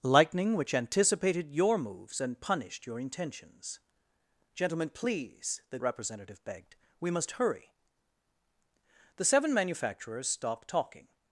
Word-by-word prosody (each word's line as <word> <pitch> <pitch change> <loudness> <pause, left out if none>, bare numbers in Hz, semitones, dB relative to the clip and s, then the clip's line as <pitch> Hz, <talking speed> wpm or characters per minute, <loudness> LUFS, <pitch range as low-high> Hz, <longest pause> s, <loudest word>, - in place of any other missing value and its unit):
Lightning 155 +10 +6
which 215 - -2
anticipated 180 - +3
your 195 +8 +5
moves - - -7
and 125 -2 -4
punished 195 -8 -3
your 115 -1 -7
intentions. 135 +4 -8 0.8
"Gentlemen, 165 -3 -1
please," 235 - -3
the 130 - -8
representative 110 -5 -5
begged. - - -12 0.3
"We 175 - -1
must 170 -2 -1
hurry." 250 -2 -1 1.4
The - - -1
seven 285 +2 +6
manufacturers 145 - -1
stopped 115 -2 -3
talking. - - -3
165 Hz, 115 wpm, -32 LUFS, 125-195 Hz, 1.4 s, Lightning